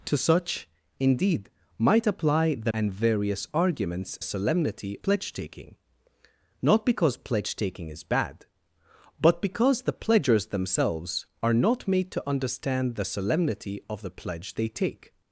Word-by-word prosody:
To 145 Hz, -, +1 dB
such, 170 Hz, -, +2 dB, 0.3 s
indeed, 135 Hz, -, +2 dB, 0.3 s
might 220 Hz, -, +4 dB
apply 160 Hz, -6 st, +2 dB
the 115 Hz, -2 st, -2 dB
and 110 Hz, -2 st, 0 dB
various 105 Hz, -1 st, 0 dB
arguments 110 Hz, -, -1 dB
solemnity 100 Hz, -, -1 dB
pledge 200 Hz, 0 st, 0 dB
taking, -, -, -10 dB, 0.9 s
not 215 Hz, +2 st, +4 dB
because 165 Hz, -, +3 dB
pledge 110 Hz, -4 st, -3 dB
taking 90 Hz, -5 st, -4 dB
is 75 Hz, +1 st, -11 dB
bad, -, -, -2 dB, 0.7 s
but 170 Hz, +1 st, +5 dB
because 235 Hz, +6 st, +2 dB
the -, -, 0 dB
pledgers 135 Hz, -, +3 dB
themselves 90 Hz, -4 st, -1 dB, 0.2 s
are 115 Hz, 0 st, +3 dB
not 220 Hz, -, +2 dB
made 185 Hz, -1 st, +1 dB
to -, -, -3 dB
understand 130 Hz, -2 st, -1 dB
the 100 Hz, -, -3 dB
solemnity 100 Hz, -, -1 dB
of 105 Hz, -1 st, -6 dB
the 95 Hz, -4 st, -8 dB
pledge 90 Hz, 0 st, -8 dB
they 110 Hz, 0 st, -1 dB
take. 110 Hz, -, -4 dB
120 Hz, 135 wpm, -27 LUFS, -, 0.9 s, but